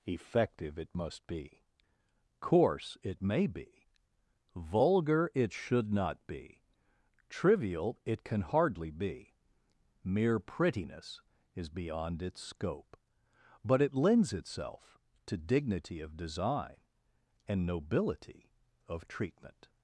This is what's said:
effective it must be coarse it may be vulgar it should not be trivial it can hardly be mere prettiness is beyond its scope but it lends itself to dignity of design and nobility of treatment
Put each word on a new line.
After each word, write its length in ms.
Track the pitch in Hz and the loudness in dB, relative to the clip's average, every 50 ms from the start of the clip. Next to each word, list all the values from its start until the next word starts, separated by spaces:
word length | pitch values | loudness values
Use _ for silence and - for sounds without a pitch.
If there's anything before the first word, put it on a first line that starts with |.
| _ | _
effective 720 | 104 90 82 - - - 120 113 - _ - 85 76 76 82 | -4 -6 -6 -6 0 2 2 2 2 _ -10 -10 -8 -6 -8
it 160 | 78 - - | -10 -6 -4
must 320 | 90 85 76 - - _ | -6 -4 -4 -8 -12 _
be 340 | - 87 80 69 - _ _ _ _ _ _ _ _ _ _ _ _ _ _ _ _ _ _ | -8 -8 -8 -8 -12 _ _ _ _ _ _ _ _ _ _ _ _ _ _ _ _ _ _
coarse 580 | - - 165 175 160 101 73 - - - - - - | 2 4 6 6 6 6 2 -2 -6 -12 -14 -8 -6
it 180 | 98 90 - | -6 -4 0
may 260 | 95 98 107 151 202 | 0 2 2 2 2
be 400 | 156 90 - - - _ _ _ _ _ _ _ _ _ _ _ _ _ _ _ _ _ | 0 -2 -6 -12 -12 _ _ _ _ _ _ _ _ _ _ _ _ _ _ _ _ _
vulgar 760 | 92 82 78 90 110 127 165 190 190 156 147 156 156 170 - _ | -10 -8 0 4 4 4 6 4 4 4 4 2 2 2 0 _
it 180 | 131 120 101 - | 0 0 0 -2
should 400 | - - - 123 120 110 104 104 | -8 -2 2 2 2 2 2 0
not 320 | 101 95 80 71 _ _ | 2 2 0 -2 _ _
be 340 | - - - 67 - - _ _ _ _ _ _ _ _ _ _ _ _ _ _ _ | -12 -12 -12 -12 -16 -20 _ _ _ _ _ _ _ _ _ _ _ _ _ _ _
trivial 680 | - - - 175 226 202 123 95 87 80 82 110 120 _ _ | -8 2 4 4 4 4 2 -2 -2 -2 -2 -4 -4 _ _
it 180 | 104 110 - _ | -4 -4 -4 _
can 180 | - 117 104 | -2 -2 -2
hardly 500 | 92 - - 156 170 151 95 82 82 80 | -2 2 2 2 2 2 0 -4 -8 -8
be 420 | 76 80 101 95 131 123 - _ _ _ _ _ _ _ _ _ _ _ _ _ _ _ - | -6 -4 -4 -4 -4 -8 -14 _ _ _ _ _ _ _ _ _ _ _ _ _ _ _ -4
mere 360 | 95 95 104 110 117 117 | -2 0 2 2 2 2
prettiness 840 | 107 - - - - 165 180 - 104 82 64 - 80 - - - - _ _ _ _ _ _ _ | 0 -2 -6 -2 0 0 2 2 0 -6 -6 -10 -14 -16 -16 -18 -18 _ _ _ _ _ _ _
is 140 | 95 87 78 | -8 -8 -6
beyond 520 | 78 95 87 80 78 80 80 82 85 80 | -6 -6 -6 -4 -4 -4 -4 -4 -4 -4
its 200 | 90 92 - - | -6 -8 -8 -10
scope 540 | - - - _ - 90 71 - - _ - _ _ _ _ _ _ _ _ _ _ - - _ - | -16 -16 -10 _ -4 -4 -4 -6 -12 _ -20 _ _ _ _ _ _ _ _ _ _ -20 -20 _ 2
but 180 | 107 131 131 | 2 4 4
it 120 | 143 139 135 | 4 2 4
lends 400 | 131 143 190 233 240 196 120 104 | 2 4 6 6 6 4 2 0
itself 640 | 87 - - - 95 71 - - - - - _ _ _ _ _ _ _ | -6 -8 -8 -8 -8 -8 -8 -10 -14 -20 -20 _ _ _ _ _ _ _
to 120 | - 101 | -6 -6
dignity 640 | 87 78 82 123 147 147 120 101 87 - - 92 78 | -6 0 2 2 2 2 2 -2 -2 -2 -6 -8 -8
of 180 | 78 78 78 | -8 -10 -8
design 600 | 80 85 80 76 85 90 113 143 131 - - - _ _ _ _ _ _ _ _ _ _ _ _ _ _ | -8 -8 -8 -4 -2 -2 -2 -2 -2 -6 -8 -12 _ _ _ _ _ _ _ _ _ _ _ _ _ _
and 180 | - 104 95 87 | -2 0 0 0
nobility 880 | 87 87 85 73 76 113 170 208 190 78 - - - - - _ _ _ _ _ _ _ _ _ | 0 -2 -4 -2 0 0 0 0 0 -4 -6 -10 -20 -20 -20 _ _ _ _ _ _ _ _ _
of 200 | - 85 82 - | -10 -10 -10 -10
treatment 640 | - - - 107 82 _ _ - - _ _ - _ _ _ | -12 -6 -6 -6 -6 _ _ -20 -20 _ _ -20 _ _ _